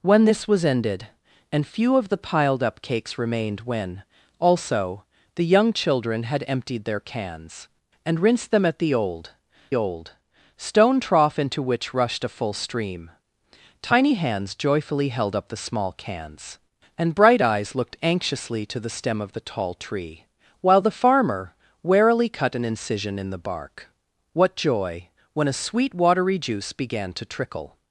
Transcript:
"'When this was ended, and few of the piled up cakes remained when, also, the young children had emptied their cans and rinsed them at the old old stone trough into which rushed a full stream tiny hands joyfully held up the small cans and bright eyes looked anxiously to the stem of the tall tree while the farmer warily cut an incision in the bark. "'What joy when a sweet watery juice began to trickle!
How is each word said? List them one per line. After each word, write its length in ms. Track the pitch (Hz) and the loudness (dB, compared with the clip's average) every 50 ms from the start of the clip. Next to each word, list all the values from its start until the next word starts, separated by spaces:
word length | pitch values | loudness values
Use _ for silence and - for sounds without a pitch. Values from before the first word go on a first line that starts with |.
"'When 240 | - 180 202 220 220 | 6 6 6 8 8
this 220 | 214 214 - - | 6 4 2 2
was 180 | - 208 185 170 | 0 2 2 4
ended, 420 | 151 131 123 110 110 98 95 107 - _ _ _ _ _ _ _ _ | 2 2 2 0 -2 -4 -6 -10 -18 _ _ _ _ _ _ _ _
and 140 | - 147 147 | -4 -4 -4
few 300 | - - - 226 247 262 | -4 -4 -2 0 2 2
of 140 | 262 220 190 | 2 2 0
the 80 | 202 | -6
piled 460 | 180 - - - 160 147 139 135 123 127 | -6 -4 -2 0 2 2 2 2 0 -2
up 180 | 113 - - | -4 -4 -6
cakes 380 | - - 127 113 - - - - | -8 -4 -4 -4 -4 -8 -6 -4
remained 420 | 120 117 117 113 110 107 104 98 | -4 -2 -2 -2 -2 -4 -6 -6
when, 420 | 113 123 120 110 98 90 90 98 - _ _ _ _ _ _ _ | -6 -6 -6 -4 -6 -6 -10 -14 -16 _ _ _ _ _ _ _
also, 640 | 170 175 180 170 - - 139 107 95 92 92 101 _ _ _ _ _ _ _ | 2 2 2 2 0 -2 -2 -2 -2 -4 -8 -12 _ _ _ _ _ _ _
the 100 | - 175 | -4 2
young 280 | 165 185 196 214 233 214 | 4 4 4 4 4 0
children 500 | - - 175 139 127 113 117 113 113 117 | -2 0 0 0 0 -2 -2 -4 -4 -4
had 200 | 113 147 139 127 | -4 -4 -6 -4
emptied 380 | - 135 131 - - 131 113 104 | -4 -6 -6 -4 -6 -8 -8 -6
their 140 | 117 107 101 | -6 -6 -6
cans 680 | _ - - 123 101 90 82 80 80 82 - - - _ _ _ _ _ _ _ _ | _ -10 -10 -10 -10 -10 -12 -14 -16 -18 -20 -20 -20 _ _ _ _ _ _ _ _
and 160 | 160 165 160 | -2 0 2
rinsed 300 | 180 220 247 233 - - | 4 2 2 2 0 0
them 160 | - 208 190 | 2 2 2
at 140 | 170 151 - | 2 0 0
the 140 | 170 156 135 | -2 0 2
old 380 | 117 107 92 85 82 82 - _ _ _ _ _ _ _ _ 135 | 0 0 -2 -4 -8 -12 -18 _ _ _ _ _ _ _ _ -2
old 380 | 120 107 95 87 82 82 - _ _ _ _ _ _ _ _ _ _ | -2 -2 -2 -4 -8 -12 -18 _ _ _ _ _ _ _ _ _ _
stone 420 | - - - 214 214 247 269 262 | -14 2 6 6 6 6 6 2
trough 380 | - - 190 160 147 151 - - | 2 4 4 4 4 4 2 -2
into 240 | 143 131 - 156 | -2 -2 -2 -4
which 320 | 135 127 120 117 - - - | -2 -2 -2 -2 -2 -4 0
rushed 300 | 127 123 117 - - - | 0 0 0 -2 -6 -6
a 40 | 120 | -8
full 240 | - - 123 104 | -4 -4 -4 -4
stream 580 | 104 - - - - 120 110 98 92 85 82 82 _ _ _ _ _ _ _ _ _ _ - _ _ _ | -4 -6 -8 -6 -4 -4 -4 -4 -8 -10 -14 -16 _ _ _ _ _ _ _ _ _ _ -20 _ _ _
tiny 340 | - - 240 247 269 294 269 | 0 2 4 4 4 4 2
hands 400 | 190 165 123 107 98 101 101 - | 2 0 -2 -2 -2 -4 -8 -8
joyfully 540 | - - 143 143 151 147 - 151 143 143 139 | -4 0 0 0 0 0 -2 -2 -2 -2 -2
held 260 | 117 127 110 101 95 | -2 -2 -2 0 -2
up 140 | 101 - _ | -4 -6 _
the 80 | 113 | -12
small 360 | - - - 120 110 98 92 | -12 -8 -6 -4 -4 -4 -4
cans 680 | - - - - 95 82 78 78 78 - - - - _ _ _ _ _ _ _ _ - | -6 -10 -12 -10 -10 -10 -10 -14 -16 -18 -18 -20 -20 _ _ _ _ _ _ _ _ -2
and 160 | 165 165 156 | -2 -2 4
bright 260 | 190 208 226 247 233 | 6 6 8 8 6
eyes 340 | 127 113 107 104 104 - - | 4 2 2 0 -2 -4 -4
looked 220 | 131 120 _ - _ | -4 -4 _ -6 _
anxiously 640 | - 165 175 180 - - 143 - - - 120 110 107 | -2 0 0 0 -2 -4 -6 -6 -6 -6 -6 -6 -6
to 120 | - - 127 | -6 -8 -8
the 120 | 107 117 | -6 -6
stem 320 | - - - 127 110 107 | -10 -4 -4 -4 -2 -2
of 100 | 107 98 | -6 -6
the 80 | - - | -8 -12
tall 340 | _ - - 113 98 90 90 | _ -8 -6 -4 -4 -4 -6
tree 520 | _ - - 110 98 87 80 80 - _ _ _ _ _ _ _ _ | _ -10 -8 -8 -8 -8 -10 -14 -18 _ _ _ _ _ _ _ _
while 220 | - 185 190 196 | 4 4 4 6
the 80 | 185 214 | 4 2
farmer 640 | - - - 247 262 277 240 147 101 95 95 92 _ _ _ _ _ _ | 0 4 4 4 6 6 4 2 0 -4 -6 -10 _ _ _ _ _ _
warily 460 | - 165 185 202 214 226 233 233 240 220 | 0 4 4 6 6 6 4 2 0 -2
cut 260 | - - 143 127 - | -2 -2 -2 -2 0
an 100 | 120 120 | -2 -2
incision 540 | 113 113 - - - 113 101 101 104 98 98 | -2 -4 -6 -4 -4 -4 -4 -2 -4 -4 -4
in 120 | 95 95 | -6 -6
the 80 | 95 90 | -8 -8
bark. 500 | - 101 90 80 71 - _ - - _ _ _ _ _ _ _ _ _ _ | -6 -8 -8 -8 -10 -14 _ -20 -20 _ _ _ _ _ _ _ _ _ _
"'What 220 | 160 185 185 _ | 2 2 2 _
joy 520 | - - 156 123 104 95 90 85 87 92 _ _ _ _ _ _ | -2 0 0 0 0 -2 -4 -6 -8 -14 _ _ _ _ _ _
when 140 | 151 151 143 | 0 0 0
a 60 | 131 | 0
sweet 400 | - - - - 233 262 269 - | -4 -8 -4 -2 -2 -2 -2 0
watery 440 | 175 175 175 180 185 185 190 196 180 | 2 2 4 4 4 2 0 -2 -2
juice 340 | - - 110 101 - - | -2 -4 -6 -6 -6 -10
began 420 | - - 139 113 120 107 98 92 90 | -8 -8 -6 -4 -4 -4 -4 -6 -8
to 120 | - 117 | -10 -12
trickle! 500 | _ - - 127 _ - 82 76 - _ _ _ _ | _ -6 -8 -6 _ -6 -10 -10 -12 _ _ _ _